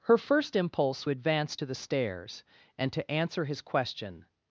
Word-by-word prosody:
Her 230 0 +9
first 285 +2 +2
impulse 150 -8 +1
advance 150 +2 +1
to 150 - -5
the 130 -2 -6
stairs 115 - -3 0.3
and 130 0 0
to - - -4
answer 165 +2 0
his 145 -2 -5
question. 105 -9 -3
145 Hz, 160 wpm, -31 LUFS, 130-165 Hz, 0.3 s, Her